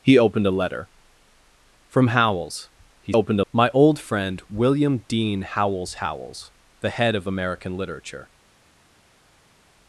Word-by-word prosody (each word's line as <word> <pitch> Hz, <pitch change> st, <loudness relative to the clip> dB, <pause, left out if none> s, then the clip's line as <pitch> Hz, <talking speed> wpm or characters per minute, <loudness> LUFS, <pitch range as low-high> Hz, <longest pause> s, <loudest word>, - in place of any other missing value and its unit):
He 135 Hz, 0 st, +8 dB
opened 110 Hz, -2 st, +3 dB
a 95 Hz, -1 st, +1 dB
letter. 90 Hz, -2 st, -4 dB, 1.0 s
"From 130 Hz, -1 st, +3 dB
Howells," 115 Hz, -8 st, 0 dB, 0.3 s
he -, -, -9 dB
opened. 105 Hz, -2 st, +2 dB
My 120 Hz, +1 st, +4 dB
old 150 Hz, +3 st, +6 dB
friend, 95 Hz, -, -4 dB
William 135 Hz, +5 st, +1 dB
Dean 110 Hz, -4 st, -1 dB
Howells 95 Hz, -2 st, -3 dB
Howells, -, -, -9 dB, 0.3 s
the -, -, -2 dB
head 115 Hz, -2 st, +1 dB
of 100 Hz, -2 st, -5 dB
American 90 Hz, -1 st, -5 dB
literature. 95 Hz, -1 st, -10 dB
105 Hz, 120 wpm, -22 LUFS, 95-120 Hz, 1.0 s, He